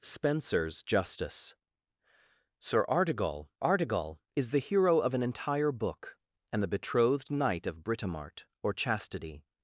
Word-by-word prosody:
Spenser's 145 - +1
Justice, - - 0 1.0
Sir - - +2
Artegall 75 0 0
Artegall, 80 0 +1 0.2
is 130 -5 0
the 145 - +4
hero 185 +2 +5
of 130 +1 +1
an 125 - +1
entire 145 +4 0
book, 120 - -6 0.3
and 105 - 0
the 100 - 0
betrothed 120 +7 +2
knight 135 -12 0
of 80 -2 -5
Britomart, 90 -9 -5 0.2
or - - +1
chastity. 75 -2 -2
120 Hz, 125 wpm, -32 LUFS, -, 1.0 s, hero